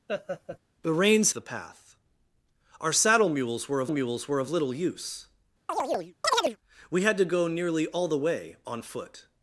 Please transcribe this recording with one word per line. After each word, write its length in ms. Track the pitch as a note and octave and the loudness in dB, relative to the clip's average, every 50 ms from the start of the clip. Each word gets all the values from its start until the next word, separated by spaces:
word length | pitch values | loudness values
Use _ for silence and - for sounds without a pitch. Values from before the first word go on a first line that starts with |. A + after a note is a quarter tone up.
| _ - G#3+ F#3+ - - F#3 - _ - E3+ _ _ _ _ _ | _ -8 -8 -8 -6 -10 -12 -12 _ -16 -16 _ _ _ _ _
The 120 | - E3 D#3+ | -2 -2 2
rains 380 | E3 G3 G#3 A3 G#3+ G#3+ - - | 4 4 6 6 6 4 2 0
the 80 | A#2 | -2
path. 540 | - - B2 G#2+ E2+ E2 - - _ - _ _ _ _ _ _ _ _ _ _ _ _ _ _ _ _ _ - | -8 -10 -10 -10 -10 -14 -18 -20 _ -20 _ _ _ _ _ _ _ _ _ _ _ _ _ _ _ _ _ -4
Our 120 | - D#3+ | -4 0
saddle 360 | D#3 - - G#3+ A3 A#3 G#3+ F3 | 0 2 4 4 6 6 4 4
mules 400 | D3+ C#3 B2+ A#2 A#2 A#2 - - | 2 0 -2 -2 -4 -6 -4 -4
were 120 | C#3 C3+ | -2 -2
of 120 | C3 D#3+ | -2 -2
mules 400 | D#3 C#3+ C3 A#2+ A#2+ A2+ - | -2 -2 -2 -2 -4 -6 -4
were 120 | - C#3+ C#3 | -2 -2 -2
of 120 | C3+ C3 | -2 0
little 240 | D#3+ F3 D3+ B2+ B2 | -2 -2 -2 -2 -2
use. 540 | C#3+ F3+ D3+ - - - - - - - _ _ _ _ _ _ _ _ - E4 A4 D4 C4+ D4+ G3+ D#3+ F3+ - _ - D#5+ A4+ A#4+ F4+ C#4 G#3+ _ _ _ _ - - - | -2 -4 -4 -4 -6 -12 -12 -12 -12 -16 _ _ _ _ _ _ _ _ -6 -4 -4 -2 -2 -2 -4 -4 -8 -12 _ 0 2 2 4 2 2 -2 _ _ _ _ -20 -10 0
We 140 | D#3 F#3 F#3+ | 0 4 4
had 140 | A3 G#3+ F#3+ | 4 4 4
to 60 | F#3+ | 2
go 220 | E3 F3 F3 E3+ | 2 4 2 2
nearly 380 | E3+ E3 E3+ F3 F3 D#3+ D#3+ D#3 | 2 0 -2 -2 0 0 0 -2
all 200 | E3 - E3+ F3+ | 0 0 -2 0
the 100 | E3 D#3 | 0 0
way 380 | C#3 C#3 E3 D#3+ G#2+ E2+ D#2+ D#2+ _ _ | 0 2 0 -2 -2 -6 -12 -16 _ _
on 160 | A2+ A#2 A#2 | -10 -10 -10
foot. 440 | A2 - - B2 F2+ - - - - _ _ _ | -10 -10 -10 -10 -10 -10 -16 -20 -20 _ _ _